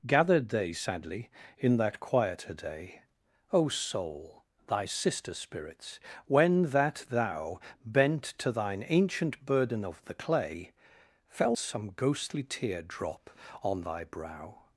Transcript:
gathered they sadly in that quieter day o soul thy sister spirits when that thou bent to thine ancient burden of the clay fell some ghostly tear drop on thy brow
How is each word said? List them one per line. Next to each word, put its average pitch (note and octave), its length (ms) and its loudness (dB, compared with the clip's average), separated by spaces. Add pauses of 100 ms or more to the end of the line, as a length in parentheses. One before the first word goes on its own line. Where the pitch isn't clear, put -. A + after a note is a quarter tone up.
gathered C#3+ 440 6
they G2 240 0
sadly F#2 560 -6 (280)
in B2 200 6
that A2 220 0
quieter G2 540 0
day D#2 500 -10 (480)
o D#3+ 180 4
soul - 760 -6 (220)
thy G#2 180 0
sister - 480 -4
spirits - 680 -12 (260)
when F3 460 6
that C#3 380 2
thou F2+ 500 -2 (260)
bent C#3 380 4 (140)
to - 140 0
thine G#2 360 -2
ancient E3+ 580 2
burden B2+ 380 0
of F2 220 -8
the - 80 -10
clay F2+ 580 -2 (560)
fell - 300 0
some G#2 340 -6
ghostly C#3 520 -2
tear G2 380 -4
drop E2+ 480 -8 (340)
on G2 200 -2
thy E2+ 200 -6
brow D#2+ 600 -12 (140)